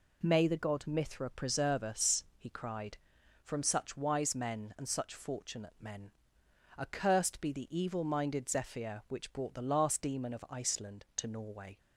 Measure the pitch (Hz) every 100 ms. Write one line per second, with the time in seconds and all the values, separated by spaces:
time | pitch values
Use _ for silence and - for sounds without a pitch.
0 | _ _ 170 165 165 165 160 147 - 156
1 | 147 - 127 - 131 - 143 135 110 110
2 | - - - _ 120 - 120 110 107 -
3 | _ _ - - - 147 139 147 - -
4 | 143 147 151 131 120 113 107 - 135 -
5 | - - - 131 - 120 104 _ 110 101
6 | 101 _ _ _ _ _ - - 131 -
7 | 202 190 180 - 156 139 127 165 185 180
8 | 156 147 147 139 123 139 - 127 113 104
9 | - 131 - - 131 - 123 147 156 -
10 | 143 135 123 120 - 127 123 - 101 101
11 | - - 117 110 107 104 98 98 _